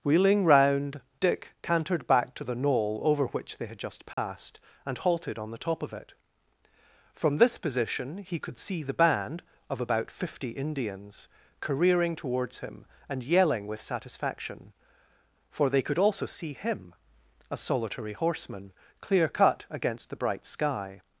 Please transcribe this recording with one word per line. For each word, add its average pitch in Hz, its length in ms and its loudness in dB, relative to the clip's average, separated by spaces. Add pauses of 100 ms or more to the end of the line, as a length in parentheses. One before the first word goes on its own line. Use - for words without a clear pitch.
Wheeling 190 420 4
round, 143 540 6 (200)
Dick - 320 0 (100)
cantered 170 460 -2
back 127 260 4
to - 100 -10
the 120 120 -4
knoll 117 480 2
over 147 240 2
which - 320 -6
they 117 80 -6
had 104 100 -12
just - 300 -10
passed - 520 -8 (240)
and 131 140 -4
halted 170 400 0
on 110 140 -6
the 113 80 -10
top 165 240 -2
of 131 100 -8
it. - 200 -12 (1000)
From 147 240 0
this 240 220 4
position 131 680 -4
he 165 140 -6
could - 180 -8
see 175 240 -4
the 131 140 -4
band, 139 480 2 (260)
of 127 100 -4
about 113 320 0
fifty - 380 -6
Indians, 113 760 -6 (340)
careering 170 540 2
towards 127 440 -4
him 117 240 -10 (240)
and 131 160 -4
yelling 139 440 2
with 107 140 -6
satisfaction, 117 920 -6 (760)
for 143 200 2
they 135 120 4
could 143 180 -2
also 202 260 2
see 151 280 -8
him 98 400 -6 (560)
a 143 80 -4
solitary 113 560 -2
horseman 107 580 -4 (280)
clear 175 300 2
cut - 420 4
against 120 380 -4
the - 60 -8
bright 110 300 -2
sky. 101 560 -4 (180)